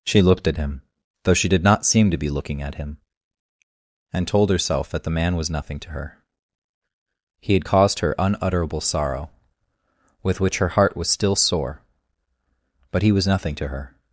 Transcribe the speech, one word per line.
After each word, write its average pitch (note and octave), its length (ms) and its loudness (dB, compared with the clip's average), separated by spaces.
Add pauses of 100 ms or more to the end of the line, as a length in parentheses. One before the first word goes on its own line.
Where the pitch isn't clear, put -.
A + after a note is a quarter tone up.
She - 180 2
looked F#2 260 4
at D2+ 100 -2
him, C#2+ 240 -4 (420)
though F#2 100 4
she F#2 140 0
did F2 160 2
not G2+ 220 4
seem G#2+ 260 4
to D#2+ 60 -2
be D2 120 -4
looking C#2+ 320 -6
at C#2+ 140 -8
him, D2 220 -10 (1120)
and F2+ 160 -4
told G#2 220 2
herself D#2 400 -2
that - 140 -6
the - 60 -4
man E2 260 0
was D#2+ 140 -4
nothing D2+ 320 -6
to - 100 -18
her. C#2+ 260 -10 (1200)
He - 140 0
had F#2 120 2
caused G2 360 4
her E2 180 0
unutterable F2+ 640 -2
sorrow, D2 500 -4 (920)
with F#2+ 180 -2
which F#2+ 180 0
her F2+ 100 2
heart - 280 2
was E2+ 120 -4
still G2 260 0
sore; C#2 460 -2 (1080)
but F#2 120 0
he G#2+ 100 4
was F#2+ 140 2
nothing F#2+ 300 -2
to C#2+ 120 -6
her. C2+ 240 -10 (200)